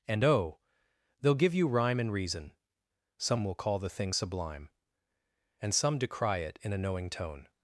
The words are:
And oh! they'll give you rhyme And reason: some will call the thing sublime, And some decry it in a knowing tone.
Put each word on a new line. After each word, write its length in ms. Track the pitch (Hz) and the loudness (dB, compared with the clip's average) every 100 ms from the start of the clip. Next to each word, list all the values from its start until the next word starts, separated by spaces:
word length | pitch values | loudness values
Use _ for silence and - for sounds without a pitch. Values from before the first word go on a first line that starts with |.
| - | -2
And 160 | 107 | 2
oh! 360 | 139 131 82 - _ _ _ _ _ _ | 4 4 2 -8 _ _ _ _ _ _
they'll 140 | 143 | 2
give 180 | 139 180 | 4 4
you 140 | 180 165 | 4 2
rhyme 320 | 120 120 123 | 4 2 2
And 120 | 113 | 0
reason: 420 | 101 92 85 76 _ _ _ _ _ _ _ | -2 -2 -6 -10 _ _ _ _ _ _ _
some 280 | - 120 | -2 0
will 100 | 101 | 0
call 240 | 90 110 101 | -2 -2 -2
the 100 | 95 | -2
thing 240 | - 98 | -4 -2
sublime, 580 | 92 92 90 82 73 73 _ _ _ _ _ _ _ _ _ | -2 -2 -4 -6 -8 -14 _ _ _ _ _ _ _ _ _
And 120 | 104 | -2
some 260 | 98 147 147 | 0 0 0
decry 400 | 123 - 110 92 | -2 0 0 0
it 200 | 78 - | -4 -6
in 100 | 107 | -4
a 60 | 101 | -2
knowing 300 | 95 92 90 | -2 -2 -4
tone. 380 | - 85 71 76 _ | -6 -8 -8 -18 _